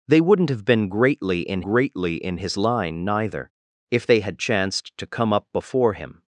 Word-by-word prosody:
They 155 +3 +7
wouldn't 180 -1 +4
have 115 -7 -4
been 110 -4 +3
greatly 100 -5 +1
in 95 +2 -5
greatly 100 -5 0
in 90 +2 -6
his 95 +1 -5
line 100 -6 -1
neither, 105 0 -3 0.4
if 120 -1 0
they 110 - +6
had 100 -4 -8
chanced 95 -5 -1
to - - -8
come 115 -3 -1
up 105 - 0
before 130 -2 0
him. - - -14
105 Hz, 190 wpm, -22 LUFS, 95-120 Hz, 0.4 s, They